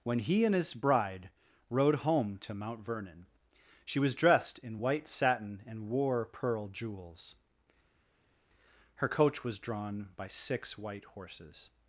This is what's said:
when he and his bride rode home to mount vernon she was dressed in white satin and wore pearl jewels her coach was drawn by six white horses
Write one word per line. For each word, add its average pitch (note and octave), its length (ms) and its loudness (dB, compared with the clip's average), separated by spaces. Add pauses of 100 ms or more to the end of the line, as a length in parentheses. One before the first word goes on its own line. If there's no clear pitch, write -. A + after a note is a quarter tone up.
when A#2+ 160 0
he F3+ 260 2
and G#3 100 4
his E3+ 180 0
bride G#2+ 560 2 (400)
rode C#3 260 6
home C3 440 2
to - 160 -8
mount A2 280 -6
vernon G2 440 -8 (580)
she - 140 -2
was C3+ 160 2
dressed - 440 6
in A2 220 -8
white C#3+ 280 0
satin G#2+ 580 0
and A2 240 -8
wore B2+ 340 0
pearl A2 460 -4
jewels F#2+ 680 -10 (1600)
her C3+ 120 0
coach - 380 4
was A2+ 160 -4
drawn G#2 560 -6
by F#2+ 120 -10
six - 500 -4
white G#2 260 -10
horses - 680 -16 (180)